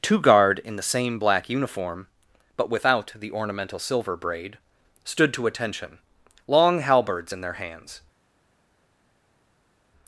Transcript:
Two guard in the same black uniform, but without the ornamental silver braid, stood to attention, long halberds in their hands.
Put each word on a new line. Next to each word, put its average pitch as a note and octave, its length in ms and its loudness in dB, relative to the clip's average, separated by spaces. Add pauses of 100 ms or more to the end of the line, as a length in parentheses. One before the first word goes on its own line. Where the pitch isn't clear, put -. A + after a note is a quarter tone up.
Two G#3+ 180 2
guard G#2 400 6
in A2 160 -12
the G2 60 -8
same A#2+ 380 -2
black G2+ 300 2
uniform, F#2+ 580 -6 (500)
but - 120 -2
without A#2 460 0
the G#2+ 160 -14
ornamental G2+ 480 -8
silver A2 360 -4
braid, E2+ 420 -8 (460)
stood - 300 2
to A#2+ 140 -4
attention, G#2 520 -6 (480)
long E3+ 320 4
halberds A2+ 540 0
in F#2 100 -10
their F2 120 -8
hands. E2+ 480 -14 (2000)